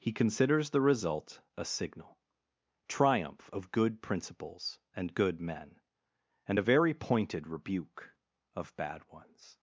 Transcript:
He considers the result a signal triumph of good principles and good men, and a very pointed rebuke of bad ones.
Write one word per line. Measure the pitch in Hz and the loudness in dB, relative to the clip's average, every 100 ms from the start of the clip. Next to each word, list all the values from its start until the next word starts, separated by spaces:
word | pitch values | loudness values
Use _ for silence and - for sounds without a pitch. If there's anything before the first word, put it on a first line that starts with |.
He | - | -6
considers | - 113 - 131 156 147 | 0 0 2 2 2 2
the | 139 | 2
result | 139 127 90 78 - - _ | 4 2 0 -2 -6 -20 _
a | - | -10
signal | 85 - 90 - - _ _ _ _ _ _ _ - | -8 -6 -6 -8 -20 _ _ _ _ _ _ _ -12
triumph | - 139 123 73 - - | 4 4 4 -2 -10 -12
of | 101 90 | -10 -4
good | 113 113 110 | 2 2 0
principles | - 95 - - 80 85 - - _ | -4 -4 -4 -12 -12 -10 -12 -14 _
and | - 90 | -8 -4
good | - 98 82 | 2 0 0
men, | 85 76 73 - _ _ _ _ _ _ - | -6 -8 -12 -20 _ _ _ _ _ _ 0
and | 101 | 2
a | |
very | 104 135 165 | 4 4 4
pointed | 151 - 117 104 82 78 | -2 0 2 2 -4 -6
rebuke | 80 - 95 76 - - _ _ _ _ | -10 -4 -4 -4 -16 -20 _ _ _ _
of | - 80 - | -10 -10 -8
bad | 76 78 - | -8 -8 -18
ones. | 78 - _ - _ _ | -20 -20 _ -20 _ _